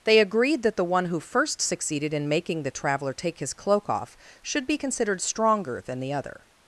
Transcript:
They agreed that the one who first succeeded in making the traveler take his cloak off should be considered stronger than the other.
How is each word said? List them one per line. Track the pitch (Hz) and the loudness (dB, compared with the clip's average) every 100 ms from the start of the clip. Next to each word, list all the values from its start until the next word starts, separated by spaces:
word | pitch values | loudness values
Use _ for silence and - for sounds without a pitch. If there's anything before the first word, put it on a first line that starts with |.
They | - 220 | 8 6
agreed | 208 220 262 302 | 6 4 2 2
that | 220 202 | 0 0
the | |
one | 175 180 | 2 2
who | 180 170 | 0 -4
first | - 247 302 - | -2 0 0 -2
succeeded | - 175 - 147 151 | -4 -2 -2 -2 -2
in | 151 147 | -2 0
making | 156 - 160 | 0 0 -4
the | 139 | -4
traveler | - 151 139 139 | -4 -2 -2 -2
take | 127 170 - | -4 -6 -4
his | 139 | -10
cloak | - - 208 - | -6 0 0 2
off | 107 104 - - - | -4 -4 -16 -20 -16
should | - 294 | -4 -4
be | 254 | -2
considered | 302 269 - 214 185 | -2 -2 -2 -2 -2
stronger | - - 220 214 151 107 | -4 0 2 2 -2 -8
than | - 127 | -6 -6
the | 131 | -4
other. | 143 - - _ _ | -4 -6 -14 _ _